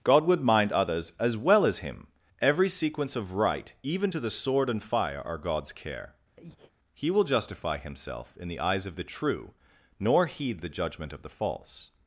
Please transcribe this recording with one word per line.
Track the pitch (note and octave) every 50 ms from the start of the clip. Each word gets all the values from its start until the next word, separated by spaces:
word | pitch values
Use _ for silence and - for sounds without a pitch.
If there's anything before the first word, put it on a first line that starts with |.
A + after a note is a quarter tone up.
| _
God | A#2+ C3 D3+ D#3
would | E3+ F3+ D#3+
mind | C3+ A#2+ A2 G#2+ G#2 G2+
others | - G2 G2 E2+ E2 E2+ E2 - - -
as | A#2 A#2+ A2+
well | G#2+ A#2 E3 G3+ G#3+ F3+
as | A#2 F#2 -
him! | - C#2+ A#1 G1+ G1+ _ _ _ _ _ _ _
Every | A#2+ C3+ D3 D#3+ F#3+ F#3+
sequence | - - D#3+ D3+ D3+ - C#3+ B2+ -
of | A#2+ G#2 F2+ F#2
right, | G2 G#2+ F#2 D#2 C#2+ - - - _ -
even | C#3 E3+ F#3 G3+ G3
to | D#3+ D#3+
the | A#2+ A2
sword | - - - C#3 C3 C#3 C3+ B2
and | A2+ G#2+
fire, | - - - A#2 F#2+ D2+ C#2 C#2+ -
are | - E2+
God's | D#2 D#2 F2 D#2 D2+ C#2+ - -
care; | - - D#2 C#2 A#1 G1+ - _ _ _ _ _ - - E3+ - _ - _ _ _ _ _
he | _ - - D#3
will | F#3+ G#3 G3
justify | D3 C3+ A2+ - - F#2 - - E2 D2+ C#2+
himself | - D2 C#2+ - - C#2+ B1 A#1 A#1 - _ -
in | F2+ F2
the | E2+ B1
eyes | D2+ F2+ G2 G2 F#2
of | G2 E2
the | F2 F2+
true, | - - - D3+ D3 G#2+ C#2 A1 G2 _ _ _ _ _ _ _ _ _ _
nor | F#2+ A2 C3+ F3 F3+
heed | D#3 - - C#3+ B2+ A2+ -
the | E2 E2+
judgment | - - F2 E2 - - D#2 D2 D2+
of | C#2+
the | - D#2
false. | - _ G#2+ F#2 B1 - - - - - - - _ _ _